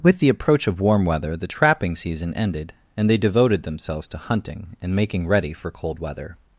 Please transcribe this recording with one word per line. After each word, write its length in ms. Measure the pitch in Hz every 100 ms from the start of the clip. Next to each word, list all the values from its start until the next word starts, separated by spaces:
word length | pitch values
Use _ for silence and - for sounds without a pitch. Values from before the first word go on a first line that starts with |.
With 140 | 170 185
the 120 | 143
approach 360 | 113 - 151
of 160 | - 90
warm 240 | 101 104
weather 320 | 90 78 76 82
the 80 |
trapping 500 | 90 - 151 156 87
season 380 | 82 85 80 85
ended 400 | - 107 78 80 - _ -
and 100 | 107
they 100 | 110
devoted 440 | 104 107 123 98
themselves 460 | - 78 - 78 -
to 100 | 85
hunting 580 | - 113 - - 85 -
and 140 | 90
making 320 | 95 107 95 85
ready 260 | 101 76
for 160 | 82 85
cold 300 | - 82 78
weather. 400 | 80 69 69 - _